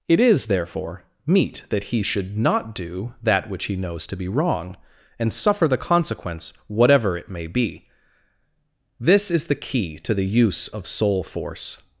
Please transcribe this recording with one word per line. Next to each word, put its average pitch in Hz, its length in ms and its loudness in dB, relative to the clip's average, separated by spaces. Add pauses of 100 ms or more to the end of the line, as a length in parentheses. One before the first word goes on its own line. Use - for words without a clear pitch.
It 170 120 4
is, 220 280 4
therefore, 85 560 -4 (220)
meet 151 440 2
that 104 160 -2
he 117 180 -2
should 98 340 -2
not 120 380 0
do 92 460 -8
that 104 280 2
which 95 160 -6
he 101 100 -2
knows 87 320 -6
to - 80 -6
be 90 120 -6
wrong, 95 500 -2 (420)
and 113 120 2
suffer 202 360 2
the 113 100 2
consequence - 760 -2 (140)
whatever 113 480 4
it - 140 -10
may 85 180 -8
be. 95 400 -2 (1120)
This 175 320 4
is 165 160 0
the 143 80 0
key 87 440 -4
to - 140 -2
the 98 120 2
use 107 420 2
of 104 180 -8
soul 98 380 2
force. - 580 -8 (180)